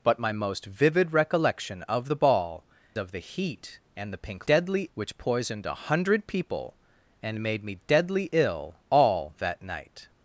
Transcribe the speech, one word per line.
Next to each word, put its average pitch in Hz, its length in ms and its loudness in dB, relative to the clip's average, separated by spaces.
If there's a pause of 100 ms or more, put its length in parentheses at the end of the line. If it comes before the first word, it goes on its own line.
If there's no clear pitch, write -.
But 117 140 4
my 113 140 -2
most 104 340 -4
vivid 156 480 2
recollection 156 720 0
of 123 260 -4
the 147 80 -2
ball 95 500 2 (320)
of 95 160 -6
the 92 80 -6
heat - 580 -8 (160)
and 101 180 -8
the 95 40 -8
pink - 320 -10
deadly, 175 480 2
which - 240 -6
poisoned 117 480 -2
a 76 240 -6
hundred 185 380 2
people 95 500 -4 (460)
and 110 200 -4
made 110 220 -2
me 101 220 -10
deadly 180 460 2
ill 87 580 0
all 95 480 4
that 90 240 -4
night. 87 480 -12 (140)